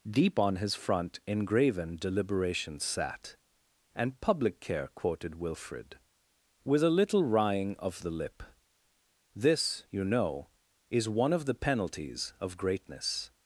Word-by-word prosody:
'Deep 145 - +4
on 100 -2 +3
his 100 +1 0
front 90 -2 -2
engraven 105 -3 +2
Deliberation 95 -4 -1
sat, - - -3 0.6
and 130 +2 -2
public 160 - +2
care' - - -4
quoted 80 0 -3
Wilfrid, 80 -1 -8 0.7
with 145 +3 +4
a 165 - +7
little 200 +3 +5
wrying 100 -5 +2
of 95 -3 -5
the 85 - -4
lip. 80 - -7 0.9
'This, - - +3
you 100 -1 -3
know, 95 - 0 0.4
is 115 -2 +1
one 120 +8 +3
of 170 -4 +1
the 130 -3 0
penalties 90 - -2
of 90 -2 -6
greatness.' 95 +1 -2
100 Hz, 130 wpm, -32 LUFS, 90-125 Hz, 0.9 s, a